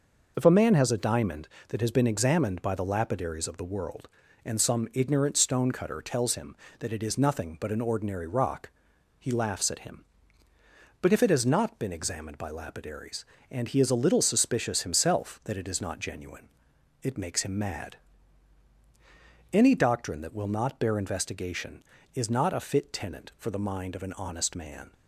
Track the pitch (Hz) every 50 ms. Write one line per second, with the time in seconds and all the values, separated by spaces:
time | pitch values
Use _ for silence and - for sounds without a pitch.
0 | _ _ _ _ _ _ _ 240 - 170 170 202 226 233 208 147 131 120 120 98
1 | - 113 113 120 113 90 78 76 78 - - - - - - 104 117 113 - 131
2 | 123 117 107 - 120 127 156 180 143 104 92 85 - 101 95 92 92 95 98 107
3 | 113 - 117 90 92 82 80 80 80 82 78 - 90 90 98 101 87 78 - -
4 | - - _ _ _ _ _ _ _ - 113 107 - - 120 117 113 - - 131
5 | 127 120 147 139 139 143 - - - - 127 127 127 127 120 - - - 73 78
6 | - - - 123 123 113 - - 73 71 - _ - - - _ - 110 110 104
7 | 110 110 - - 135 147 139 - 90 82 80 - - 104 110 110 123 117 113 110
8 | 110 101 98 90 82 82 90 131 131 80 69 - - - _ _ _ _ _ _
9 | _ _ _ _ - 135 120 117 113 107 98 - - - - - - - - -
10 | - _ _ _ _ _ _ _ _ _ _ _ _ _ - - - - _ _
11 | - 180 208 - 247 208 170 131 113 123 143 190 233 - - _ 117 98 87 78
12 | 78 - - 78 78 78 73 - 85 78 78 80 78 76 - 87 80 78 76 69
13 | 69 71 - - - _ - _ _ _ - 127 117 110 - 135 131 120 131 120
14 | 123 156 254 220 - - - - - - 123 113 - - 90 - - 90 85 -
15 | - 165 180 - - - - - _ - 107 101 82 95 92 - - 85 78 -
16 | - 82 73 73 71 64 - - - _ _ _ _ _ _ _ _ _ _ _
17 | - 135 - - 85 87 - - - 98 95 104 104 98 80 71 - - - -
18 | _ _ _ _ _ _ _ _ _ _ _ _ _ _ _ _ _ _ _ _
19 | _ - - - - - - _ _ _ - 196 240 269 254 - 139 123 120 -
20 | - - 85 73 80 82 - 107 101 101 104 107 120 139 - _ 123 110 107 104
21 | 98 - 101 92 - - 95 - 95 90 85 - - - 73 - _ _ - -
22 | _ _ _ 135 117 101 117 123 147 185 170 127 - - - 143 - - - -
23 | - 95 71 64 - - _ _ - 95 95 98 101 101 95 95 92 95 90 95
24 | 95 95 92 - 98 101 90 - - - - 90 82 78 71 - 69 - _ _
25 | _